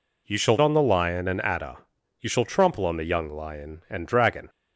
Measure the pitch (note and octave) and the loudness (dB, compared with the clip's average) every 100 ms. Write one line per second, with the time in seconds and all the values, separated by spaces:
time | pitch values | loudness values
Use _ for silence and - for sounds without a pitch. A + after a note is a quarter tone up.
0 | _ _ _ G#2 - A2 D3+ D3+ C#3 F#2 | _ _ _ 0 2 4 4 4 4 2
1 | F2 F2+ F#2 F#2 G#2 E2+ C#2+ - _ _ | 2 0 -2 -2 -2 -4 -6 -14 _ _
2 | _ _ A2+ - A#2 - F#3 - F2+ E2 | _ _ -4 -2 0 2 2 2 -2 -2
3 | E2 F2 D#2 D2+ D#2 D2+ D2 D#2 _ A2 | -2 -2 -2 -10 -10 -12 -14 -16 _ -10
4 | - A#2+ A2+ C3+ - _ _ | 0 2 2 0 -18 _ _